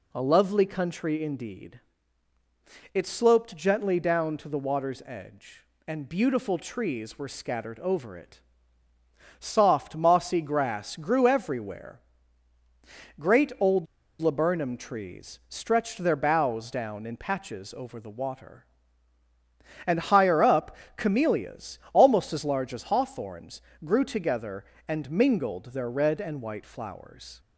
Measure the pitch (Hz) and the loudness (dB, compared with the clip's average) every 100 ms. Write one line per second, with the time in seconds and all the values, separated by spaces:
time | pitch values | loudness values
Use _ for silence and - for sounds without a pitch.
0 | _ - 131 170 196 208 196 196 175 - | _ -4 4 6 6 2 2 0 -2 -2
1 | 165 156 156 135 117 95 85 120 _ _ | -4 -2 -4 -6 -8 -12 -16 -20 _ _
2 | _ _ _ _ _ _ _ - - 196 | _ _ _ _ _ _ _ -20 -4 -4
3 | 185 - 233 233 226 160 180 208 202 175 | -4 2 6 6 4 -2 2 2 2 0
4 | 170 170 160 151 151 143 135 139 135 127 | 2 0 0 -4 -4 -4 -2 -2 -2 -8
5 | - 113 104 101 - - _ _ - 156 | -12 -14 -14 -20 -20 -20 _ _ -10 -8
6 | 131 170 254 247 - 175 - - 214 120 | -6 0 2 2 -2 -4 -4 -6 -4 -4
7 | 110 - 139 - - 120 110 113 180 185 | -8 -10 -12 -10 -6 -6 -6 -8 -4 -4
8 | 120 87 - - _ _ _ _ _ _ | -4 -14 -16 -20 _ _ _ _ _ _
9 | _ _ - - - - 202 147 - 156 | _ _ -20 -18 -2 4 6 6 0 2
10 | 165 175 - 175 143 147 131 104 104 - | 6 6 4 -2 0 0 0 -4 -8 -12
11 | 151 262 247 269 175 123 101 90 - - | 0 4 4 4 -2 -6 -6 -12 -14 -20
12 | _ _ _ _ _ _ _ _ - - | _ _ _ _ _ _ _ _ -20 -20
13 | - - 151 240 294 - 190 190 165 _ | -20 -6 4 4 4 2 2 2 -2 _
14 | _ - 160 139 160 180 135 123 - 120 | _ -2 0 2 0 0 -4 -6 -8 -10
15 | 95 98 - - _ - - 226 226 - | -10 -12 -18 -20 _ -16 0 0 0 -2
16 | 175 147 147 160 135 113 117 131 110 104 | 0 2 2 2 2 -2 -6 -6 -6 -8
17 | 113 117 - 196 - 101 98 - 127 117 | -10 -10 -6 -6 -6 -12 -12 -14 -12 -12
18 | 107 107 131 131 - - _ _ _ _ | -14 -8 -8 -8 -16 -20 _ _ _ _
19 | _ _ _ _ _ _ - - - 170 | _ _ _ _ _ _ -20 -10 -2 -2
20 | - 202 190 156 240 156 - - - - | 4 6 6 6 6 4 0 -20 -20 -4
21 | 208 208 311 160 92 50 - - - 180 | 0 2 2 0 -4 -12 -18 -18 0 6
22 | 269 214 - 151 147 135 127 120 - 220 | 8 6 0 -6 -2 -2 -4 -10 -2 -2
23 | 262 - 98 87 82 - _ _ 151 226 | -2 -8 -10 -12 -16 -20 _ _ 0 0
24 | 277 214 156 120 110 98 - - - 156 | 0 -2 -2 -2 -4 -10 -14 -18 -6 -6
25 | 127 165 277 208 120 92 123 131 120 127 | -4 2 2 2 -2 -8 -8 -8 -6 0
26 | 151 156 185 147 113 107 - - 107 - | 0 0 -6 -8 -8 -10 -12 -12 -10 -12
27 | - - - - _ | -18 -20 -20 -20 _